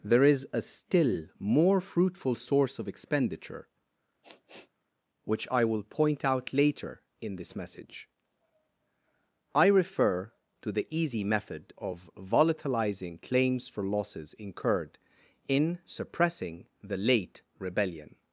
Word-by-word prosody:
There 120 +5 +5
is 140 -1 +5
a - - -1
still 135 - 0
more 165 - +4
fruitful 180 -6 0
source 130 +3 +1
of - - -6
expenditure, - - -3 1.6
which 110 +1 -2
I 125 -2 +4
will 110 -2 -1
point 150 +6 0
out 130 -2 0
later 145 +1 +1 0.2
in 110 -4 -7
this 90 -2 -10
message. - - -11 1.5
I - - +8
refer 185 - +3 0.3
to 105 - -4
the 105 - -1
easy 150 -10 -1
method 105 +1 -3
of 90 -1 -8
volatilizing 105 - +1
claims 130 0 +1
for 105 - -7
losses 95 -6 -4
incurred 100 -4 -3 0.5
in 155 +6 +2
suppressing 165 - -2 0.2
the 100 -1 -4
late 110 -2 +1 0.2
rebellion. 90 -4 -3
120 Hz, 115 wpm, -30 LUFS, 100-145 Hz, 1.6 s, I